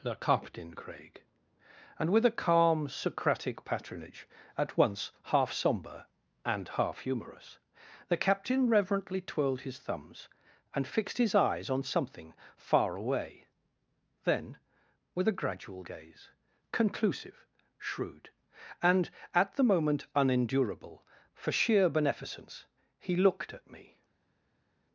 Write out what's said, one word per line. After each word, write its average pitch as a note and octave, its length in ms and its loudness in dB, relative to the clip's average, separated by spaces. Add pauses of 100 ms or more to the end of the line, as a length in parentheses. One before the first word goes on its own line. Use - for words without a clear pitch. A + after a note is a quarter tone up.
the A#2 120 -4
CAPTAIN E2+ 580 -2
CRAIG - 500 -14 (760)
And D#3+ 120 0
with A3 140 4
a A#3+ 60 6
calm E3 560 4
Socratic - 760 -2
patronage, - 640 -8 (300)
At D3 180 -2
once A2+ 360 2 (140)
half C3+ 280 2
sombre E2 540 -2 (360)
and G#2 260 -2
half F#2 320 -2
humorous, - 580 -8 (480)
The F3 100 2
Captain B3 500 2
reverently G3 540 2
twirled C3+ 400 -2
his C3 160 -10
thumbs E2+ 500 -8 (460)
And C#3 140 0
fixed - 320 -4
his A3+ 160 2
eyes G2+ 340 2
on C3+ 140 0
something A#2+ 500 -4 (240)
far G#2+ 380 2
away; G#2+ 520 -4 (760)
Then, A#2 340 0 (560)
with F#3 140 0
a A3 40 2
gradual F#2+ 520 -6
gaze, E2 500 -14 (400)
conclusive, - 760 -2 (320)
shrewd. - 540 -8 (500)
And F3+ 300 4 (240)
at F#3+ 200 2
the C4+ 100 4
moment D#3 500 2
unendurable B2 880 0 (300)
For - 160 -4
sheer G3 380 4
beneficence, - 800 -2 (320)
he F3 180 -2
looked F#3 360 2
at - 160 -18
me. - 300 -20 (960)